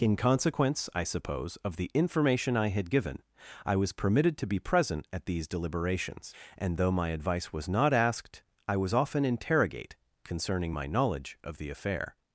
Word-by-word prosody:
In 110 -3 +5
consequence, 135 +4 +2
I - - 0
suppose, 85 +1 -5
of 100 -5 -5
the 90 +1 -4
information 140 -6 +3
I 110 -1 +3
had 100 -3 -2
given, - - 0 0.4
I 100 - +2
was 95 0 +1
permitted 145 - +3
to - - -3
be 100 -2 -1
present 140 - +1
at - - -7
these 85 -3 -3
deliberations, 85 +1 -3 0.2
and 85 -4 -3
though 90 0 +3
my 85 -2 0
advice 85 +3 -3
was 80 0 -6
not 135 +11 +4
asked, 115 -2 +1 0.2
I 100 - +1
was 95 +2 0
often 140 +3 +3
interrogate, 120 -3 +1 0.3
concerning 85 0 -2
my 75 -4 -4
knowledge - - -1
of 85 - -8
the 75 -1 -8
affair. 70 - -4
95 Hz, 175 wpm, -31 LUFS, 85-125 Hz, 0.4 s, In